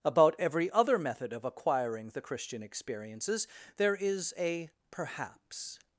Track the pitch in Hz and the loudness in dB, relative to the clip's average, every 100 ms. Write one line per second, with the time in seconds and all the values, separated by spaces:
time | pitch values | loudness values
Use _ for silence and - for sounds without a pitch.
0 | 156 135 160 - 175 160 175 208 240 233 | 4 8 8 6 0 0 2 4 4 4
1 | 143 113 120 113 - - 170 131 120 110 | 2 -4 -6 -4 -6 -2 2 2 0 -4
2 | 110 135 - 131 - 117 104 - - 107 | -6 -10 -8 -8 -6 -10 -10 -10 -8 -8
3 | 110 110 - 220 - - - - 202 202 | -8 -8 -4 -4 -4 -10 -20 0 0 2
4 | 196 196 170 - 175 170 160 _ _ - | -2 -2 -6 -4 -2 -2 -8 _ _ -8
5 | 156 - 110 - _ - - - _ | -8 -6 -8 -10 _ -14 -14 -16 _